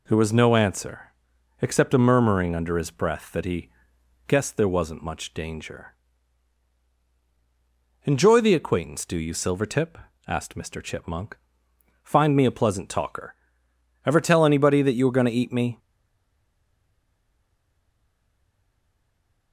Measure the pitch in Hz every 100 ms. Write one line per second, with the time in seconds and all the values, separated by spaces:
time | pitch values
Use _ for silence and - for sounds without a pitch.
0 | _ 107 107 117 120 113 104 - - -
1 | - _ _ _ _ _ 143 - 147 131
2 | 123 127 113 98 87 85 85 85 78 -
3 | 87 78 - 82 85 87 - _ _ _
4 | _ _ - 139 - - 101 90 80 80
5 | 82 78 - - 80 80 - - - _
6 | _ _ _ _ _ _ _ _ _ _
7 | _ _ _ _ _ _ _ _ _ _
8 | - 135 190 233 220 165 - 98 78 71
9 | - 87 80 82 92 90 104 143 165 -
10 | - _ - 87 - 85 - 82 - 82
11 | - 82 104 - _ _ _ _ _ _
12 | - 151 151 139 127 - 113 95 - -
13 | 73 - - _ _ _ _ _ _ _
14 | - 156 - 165 151 147 143 143 139 120
15 | 131 131 123 117 123 123 120 117 _ _
16 | _ _ _ _ _ _ _ _ _ _
17 | _ _ _ _ _ _ _ _ _ _
18 | _ _ _ _ _ _ _ _ _ _
19 | _ _ _ _ _